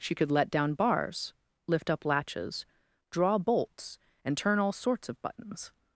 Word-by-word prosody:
She 170 - -2
could 160 -3 +1
let 145 0 +4
down 150 -1 +2
bars, 150 - +1 0.4
lift 165 -1 +1
up 155 -2 0
latches, 145 0 -1 0.5
draw 185 +5 +4
bolts, 230 +5 -1 0.3
and 140 - 0
turn 205 +7 +3
all 200 -1 +3
sorts 250 +4 -2
of - - -8
buttons. - - -9
165 Hz, 160 wpm, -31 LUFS, 145-200 Hz, 0.5 s, let